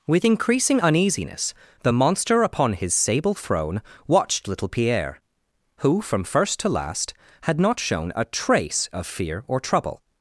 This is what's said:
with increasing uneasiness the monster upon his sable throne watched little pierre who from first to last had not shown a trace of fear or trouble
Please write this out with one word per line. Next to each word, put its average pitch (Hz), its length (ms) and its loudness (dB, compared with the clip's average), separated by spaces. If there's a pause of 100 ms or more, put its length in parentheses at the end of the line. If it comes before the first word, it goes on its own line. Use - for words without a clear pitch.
with 170 180 2
increasing 233 560 2
uneasiness 170 720 0 (300)
the 123 80 4
monster 160 540 2
upon 127 300 0
his 90 200 -2
sable 107 400 0
throne 85 480 -2 (240)
watched - 400 2
little 98 220 -4
pierre 110 520 -2 (580)
who 165 240 2
from 101 200 -2
first - 380 -2
to - 80 -2
last 82 460 -4 (280)
had 156 180 0
not 214 200 2
shown 85 340 -2
a 113 100 -2
trace - 680 0
of 90 140 -6
fear 85 400 -6
or 127 120 -2
trouble - 440 -2 (180)